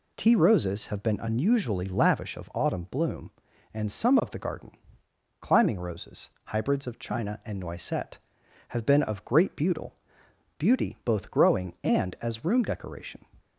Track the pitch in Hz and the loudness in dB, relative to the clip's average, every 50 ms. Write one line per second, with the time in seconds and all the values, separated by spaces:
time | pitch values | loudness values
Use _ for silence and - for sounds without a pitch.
0 | _ _ _ - - 220 240 208 156 196 226 147 101 95 98 107 - - 107 98 | _ _ _ 0 2 4 6 6 6 6 6 4 4 0 -2 -2 -4 -4 -6 -2
1 | - 117 107 - - 117 113 117 151 208 247 226 165 123 101 92 90 98 92 101 | 0 0 0 0 -2 -2 0 0 2 2 2 2 2 0 -2 -2 -2 -2 0 2
2 | 143 180 147 - - - - 92 87 - - 113 131 147 117 90 85 - - 135 | 4 2 2 0 -4 -10 -10 -10 -12 -8 -4 -2 0 0 0 -2 -6 -6 -4 -2
3 | 165 143 90 67 78 95 _ _ _ _ _ _ _ _ - 110 107 101 - - | -2 -2 -2 -6 -10 -14 _ _ _ _ _ _ _ _ -6 -4 -4 -2 -2 0
4 | - 247 277 247 - - - - - 87 76 - - - _ _ _ - - _ | 2 4 4 2 2 0 -8 -6 -6 -6 -6 -6 -12 -18 _ _ _ -20 -20 _
5 | _ _ _ _ _ _ _ _ - - 160 214 233 165 107 90 90 87 85 82 | _ _ _ _ _ _ _ _ 0 2 4 4 4 2 0 -2 -4 -6 -6 -8
6 | - - - - - - _ _ _ - - 110 110 - 143 139 - 123 113 _ | -12 -12 -12 -12 -12 -12 _ _ _ -4 -2 -2 0 0 0 0 -2 -8 -8 _
7 | - - 202 120 110 101 104 - _ 113 104 98 92 82 85 90 - - 160 147 | -8 -6 -4 -4 -4 -4 -6 -8 _ -8 -6 -6 -4 -6 -6 -6 -6 -4 -4 -4
8 | - _ - - _ _ _ _ _ _ _ - _ _ - 120 113 - 143 143 | -4 _ -12 -20 _ _ _ _ _ _ _ -20 _ _ -6 -2 2 4 4 4
9 | - - 107 - _ - 117 151 196 - _ - 147 190 - - - - _ _ | 4 0 -4 -6 _ 2 4 4 4 4 _ -2 -2 -2 -2 -2 -6 -10 _ _
10 | _ _ _ _ _ _ _ _ _ _ _ _ 147 202 254 - 110 87 - _ | _ _ _ _ _ _ _ _ _ _ _ _ 2 2 2 2 0 -4 -4 _
11 | _ 120 110 101 - - - 131 165 185 139 95 90 87 - _ - 220 240 170 | _ 0 0 0 -2 -2 2 4 4 4 4 0 -2 -6 -8 _ -2 0 2 2
12 | 98 92 - _ - 120 113 113 131 165 233 254 220 - 92 - - 78 73 71 | 0 -2 -4 _ -6 -6 -6 -4 -2 0 0 0 0 0 -4 -4 -6 -10 -10 -10
13 | - - - - - _ _ - _ _ _ | -12 -14 -16 -16 -20 _ _ -20 _ _ _